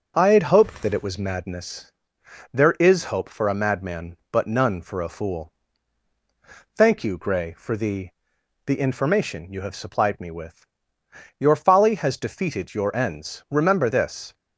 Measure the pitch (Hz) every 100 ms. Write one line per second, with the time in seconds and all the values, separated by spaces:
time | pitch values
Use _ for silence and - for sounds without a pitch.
0 | _ 165 190 214 160 196 214 - 104 98
1 | 101 90 98 92 90 87 - - - _
2 | _ _ _ - - 120 151 - 175 185
3 | - 98 - - 104 101 104 98 92 85
4 | 85 85 _ - - 117 127 90 - 95
5 | 85 - 104 85 80 _ _ _ _ _
6 | _ _ _ _ _ - _ - 220 220
7 | 113 87 101 92 82 - - 110 110 98
8 | 92 _ _ _ _ _ - 135 135 127
9 | 139 208 - 82 90 95 95 - - -
10 | 107 98 87 82 80 _ _ _ _ _
11 | _ - - _ 139 151 - 185 214 208
12 | 143 - 113 - 185 104 90 107 101 120
13 | 120 76 - - _ 143 170 196 127 117
14 | 80 - - _ _